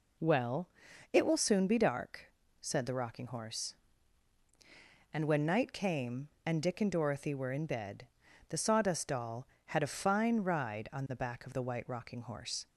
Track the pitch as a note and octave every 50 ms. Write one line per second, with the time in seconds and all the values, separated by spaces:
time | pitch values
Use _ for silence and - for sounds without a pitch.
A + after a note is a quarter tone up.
0 | _ _ _ _ D#3+ D#3+ D#3 C3 B2 A#2+ B2 D#3+ F3+ _ _ - - - - -
1 | - _ - F4+ C#4 - D#4+ D4+ - - A3 F#3+ F#3+ F#3 A3+ A#3+ A3+ D3+ B2 -
2 | F#2+ - - - - - _ _ _ _ _ _ - - - D3 B2 B2 B2+ B2+
3 | B2 A2+ - - B2 A#2 B2+ A#2 A2 A2 - - - - - _ _ _ _ _
4 | _ _ _ _ _ _ _ _ _ _ _ _ - - - - - - - _
5 | _ _ - D3+ D#3+ D3 D3+ D3 D3 D#3 F3+ A3+ - - - - G3+ G3 E3 C#3+
6 | B2 A#2+ A#2+ B2+ C#3+ - _ _ _ D#3+ E3 D#3+ D3 F3+ F3+ - A3 G3+ F3+ E3+
7 | D#3 C#3+ C#3+ C#3 - D3+ C#3+ C3+ C3+ B2+ C3 C#3+ D#3+ D3+ C#3+ A#2 G#2 G2 G#2 A2
8 | - _ _ _ _ - - - - _ - D#3 - - A3 A3 G#3 G3 E3+ -
9 | - - C#3+ B2 A#2 A#2 A#2 A#2+ - _ _ _ _ - - D#3+ D3 C3 - -
10 | - G3 G3 G#3 A3+ A#3 A#3 A3+ F#3+ F#3 F3 D3+ C3 A2 G#2 G#2+ A2 - - C#3
11 | C3+ - B2+ A#2+ C3 B2 A#2+ B2 - C3 B2 C3+ B2 B2+ B2 A#2+ - - B2+ A#2
12 | G#2+ - - A#2+ A2 - B2 B2 B2 - - - - _ _